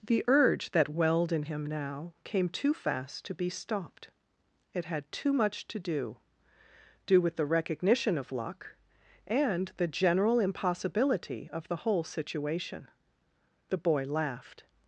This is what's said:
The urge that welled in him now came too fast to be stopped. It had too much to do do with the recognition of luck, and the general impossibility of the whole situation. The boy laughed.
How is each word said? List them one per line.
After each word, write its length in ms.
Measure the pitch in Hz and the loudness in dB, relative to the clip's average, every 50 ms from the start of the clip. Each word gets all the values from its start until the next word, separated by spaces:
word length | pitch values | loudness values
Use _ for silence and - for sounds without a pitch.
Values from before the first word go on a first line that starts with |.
| - | 2
The 200 | - 233 226 - | 2 0 2 4
urge 440 | - 262 294 277 196 156 143 - - | 4 4 6 6 4 2 0 -4 0
that 180 | - 170 147 - | 2 2 2 2
welled 420 | 151 165 165 160 165 165 175 160 | 2 2 2 4 4 2 2 2
in 120 | 165 156 | 0 -2
him 260 | 151 151 151 151 147 | -2 -2 -4 -6 -4
now 460 | 147 156 151 143 139 143 139 165 175 - _ | -4 -4 -4 -6 -6 -6 -8 -10 -12 -14 _
came 260 | _ - - 190 180 175 | _ -4 0 0 0 0
too 240 | - - - 285 | -2 -2 -2 -2
fast 520 | 311 - - 156 135 131 131 - - - - | -2 0 -2 -4 -2 -2 -6 -8 -12 -14 -10
to 100 | - 175 | -10 -6
be 140 | - 180 180 | -4 -4 -4
stopped. 640 | - - - - 226 196 175 - _ - - - _ _ _ _ _ _ _ _ _ _ _ _ | -4 -8 -6 -4 -4 -4 -4 -8 _ -20 -20 -20 _ _ _ _ _ _ _ _ _ _ _ _
It 120 | _ 185 165 | _ -6 -4
had 260 | 160 170 151 143 _ | -4 -6 -6 -6 _
too 220 | - - - 285 | -14 -2 0 0
much 340 | 277 269 220 208 - - - | 2 4 2 2 0 -6 -12
to 140 | - - 208 | -10 -10 -8
do 380 | 170 175 160 147 127 113 123 _ _ _ _ _ _ _ _ _ - - - - - - _ _ _ | -4 -2 -2 -2 -2 -4 -8 _ _ _ _ _ _ _ _ _ -20 -20 -20 -20 -20 -20 _ _ _
do 160 | - 196 185 | 4 4 6
with 140 | 170 170 - | 6 4 0
the 120 | - 151 | 0 0
recognition 720 | 143 165 165 165 - 160 - 175 190 233 247 - 214 175 | 2 2 0 2 0 -4 0 4 4 4 4 4 0 0
of 140 | 143 127 - | 0 -2 -4
luck, 460 | 131 120 113 - 185 _ - - - _ _ _ _ _ _ _ - _ _ | -4 -4 -4 -6 -8 _ -16 -20 -20 _ _ _ _ _ _ _ -20 _ _
and 460 | - 220 269 302 240 185 170 190 - - | -2 0 0 2 2 0 0 -2 -4 -2
the 100 | - 180 165 | -2 -2 -2
general 500 | 139 - 185 175 175 185 202 220 240 240 | 0 2 4 4 4 4 4 4 4 4
impossibility 1080 | 208 185 190 - - 180 175 - - 180 - 208 262 285 247 175 - - 131 110 - 156 | 2 2 0 0 -2 -2 -2 0 -4 -2 0 2 2 2 2 0 -2 -6 -8 -8 -8 -8
of 160 | - 160 160 | -8 -10 -6
the 160 | - 170 160 | -6 -6 -4
whole 220 | - 226 208 175 160 | 0 0 0 0 0
situation. 840 | - - 170 151 - - 151 147 147 160 180 - - - - 139 - _ _ _ _ _ _ _ _ _ _ _ _ _ _ _ _ | -2 -6 -6 -6 -4 -4 -4 -2 -2 -4 -4 -6 -8 -10 -12 -14 -18 _ _ _ _ _ _ _ _ _ _ _ _ _ _ _ _
The 80 | 190 170 | -4 0
boy 260 | _ 175 156 143 135 | _ 2 2 2 0
laughed. 600 | 139 147 156 156 143 123 123 - - - - - _ _ _ _ | 0 -2 -2 0 -2 -4 -8 -12 -20 -20 -20 -20 _ _ _ _